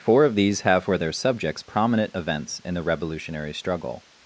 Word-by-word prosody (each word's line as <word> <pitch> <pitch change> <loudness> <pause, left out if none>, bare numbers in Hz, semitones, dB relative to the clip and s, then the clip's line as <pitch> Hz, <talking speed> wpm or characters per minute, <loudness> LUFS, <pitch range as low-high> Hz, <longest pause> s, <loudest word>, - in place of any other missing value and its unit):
Four 115 +6 +7
of 145 - +3
these 100 -1 +3
have 90 -1 +4
for 90 0 +1
their 80 -2 -2
subjects 110 -8 -1
prominent 110 -1 0
events 85 -4 -4
in 90 - -6
the 85 - -3
revolutionary 80 -1 -4
struggle. - - -5
90 Hz, 185 wpm, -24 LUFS, 80-105 Hz, -, Four